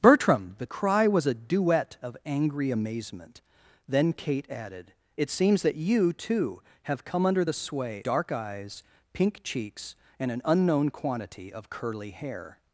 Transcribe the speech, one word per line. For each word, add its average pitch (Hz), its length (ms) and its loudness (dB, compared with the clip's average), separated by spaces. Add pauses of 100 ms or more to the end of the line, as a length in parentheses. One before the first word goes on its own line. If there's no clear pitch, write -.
"Bertram!" 131 560 6
The 123 80 -6
cry 208 420 2
was 180 200 2
a 127 80 0
duet 160 640 0
of 123 240 -10
angry 143 460 0
amazement. 110 720 -6 (460)
Then 147 260 2
Kate 143 360 -4
added: 101 440 -12 (220)
"It 147 140 -2
seems 196 320 2
that 160 140 2
you, 175 360 2
too, 165 520 -4 (200)
have 143 220 -4
come 180 200 0
under 185 200 2
the 156 100 -2
sway 117 500 -8
dark 135 280 -2
eyes, 104 540 -8 (280)
pink 196 300 0
cheeks, - 540 -8 (200)
and 127 140 -2
an 117 140 -6
unknown 156 460 4
quantity 104 640 -8
of 104 160 -12
curly 107 420 -8
hair!" 92 480 -12 (140)